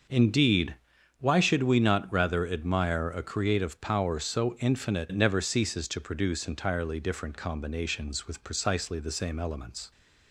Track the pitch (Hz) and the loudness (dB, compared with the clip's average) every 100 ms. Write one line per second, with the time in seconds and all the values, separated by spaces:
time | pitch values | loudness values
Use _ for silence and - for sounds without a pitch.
0 | _ 131 113 123 139 95 71 - _ _ | _ 4 4 6 6 4 2 -6 _ _
1 | _ _ 127 170 175 151 127 123 113 101 | _ _ 2 4 4 2 4 6 6 4
2 | 98 95 90 87 87 87 82 92 87 82 | 2 2 2 2 0 -2 0 2 2 0
3 | 82 87 80 107 101 104 87 - - 104 | -2 -4 -6 -2 2 2 0 -6 -2 0
4 | 92 78 - - 120 - 123 127 - 92 | 0 -2 -2 -2 -2 0 0 0 0 -2
5 | 82 98 107 95 - 123 104 87 80 90 | -2 2 2 2 0 0 0 -4 -6 -8
6 | - 82 98 82 - 76 98 87 82 80 | -6 -2 -2 -2 -6 -4 -2 -2 -2 -4
7 | 87 87 78 76 92 78 76 82 82 - | -4 -4 -8 -8 -6 -6 -4 -4 -4 -4
8 | 76 71 - 85 - 95 104 92 - 85 | -6 -8 -8 -12 -8 -4 0 -2 -2 -6
9 | 78 - 87 80 85 73 60 - - _ | -6 -4 -4 -4 -4 -6 -10 -14 -16 _
10 | _ _ _ | _ _ _